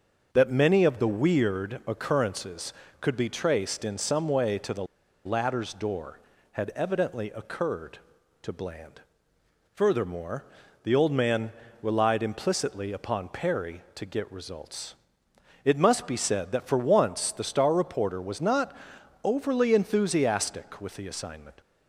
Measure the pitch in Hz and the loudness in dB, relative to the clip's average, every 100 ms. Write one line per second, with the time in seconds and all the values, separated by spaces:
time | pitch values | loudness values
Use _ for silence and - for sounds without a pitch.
0 | _ _ _ 127 127 127 151 196 175 123 | _ _ _ 4 4 6 6 6 4 4
1 | 117 104 156 165 110 95 101 127 - 107 | 0 2 2 4 2 0 -6 -8 -8 -8
2 | - 147 110 92 98 85 - - - _ | 0 2 2 -2 -12 -12 -14 -16 -20 _
3 | - 120 117 - 170 127 95 - 110 98 | -4 0 -4 0 2 2 0 -6 -6 -4
4 | - 147 160 135 117 101 - 98 92 _ | -2 0 0 0 0 -2 -4 -8 -8 _
5 | _ _ 92 113 123 127 104 95 104 92 | _ _ -4 -2 0 -2 -6 -6 -4 -4
6 | 73 - _ _ _ - 101 - 175 185 | -8 -18 _ _ _ -6 -6 -4 -2 0
7 | 165 123 104 113 - - 170 90 78 - | -2 -2 -8 -8 -12 -4 -4 -4 -10 -18
8 | _ _ _ _ - 87 92 80 76 - | _ _ _ _ -12 -8 -10 -10 -18 -20
9 | _ _ _ _ _ _ _ - 202 131 | _ _ _ _ _ _ _ 0 2 2
10 | 92 87 85 127 - - - _ 113 131 | 0 -4 -8 -10 -10 -20 -20 _ 2 4
11 | 156 135 120 113 110 - - - 110 110 | 4 4 2 2 -2 -10 -20 -6 -2 2
12 | 110 113 110 104 - 185 147 101 101 95 | 4 2 -2 -2 -2 -2 -4 -4 -8 -8
13 | - 107 92 - 175 139 85 85 - - | -4 -6 -6 -6 -2 -2 -6 -12 -18 -14
14 | 98 110 101 95 87 82 - - - - | -6 -6 -6 -12 -12 -14 -12 -12 -14 -16
15 | _ _ _ _ _ _ 135 143 190 240 | _ _ _ _ _ _ 2 6 4 4
16 | - 120 - 101 87 120 - 131 123 208 | -2 -4 0 -2 0 -4 0 0 4 4
17 | 117 87 - - 110 - 139 170 170 - | 4 -2 -6 -6 -2 2 4 2 0 -2
18 | 101 92 92 101 180 277 269 - - - | -2 -2 -8 -4 0 0 -2 -8 -20 -20
19 | - _ 190 262 277 254 240 220 190 208 | -20 _ -4 -2 -2 0 4 4 4 2
20 | 196 165 127 101 - 98 - - 98 - | 2 4 4 2 -2 -8 -16 -12 -12 -10
21 | 98 - 92 78 73 - _ _ | -10 -10 -10 -12 -18 -20 _ _